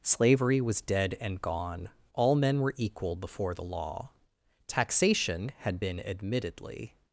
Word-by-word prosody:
Slavery 130 +2 +5
was 115 -5 0
dead 95 -1 0
and 95 -4 -6
gone; 85 +2 -5 0.2
all 125 +3 +4
men 140 -1 +3
were 135 +1 +1
equal 105 -7 -4
before 95 0 -5
the 90 - -10
law; 85 -2 -7 0.6
taxation 130 - +2
had 90 -3 -4
been 90 -2 -4
admittedly. 100 +1 -6
100 Hz, 135 wpm, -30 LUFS, 90-125 Hz, 0.6 s, Slavery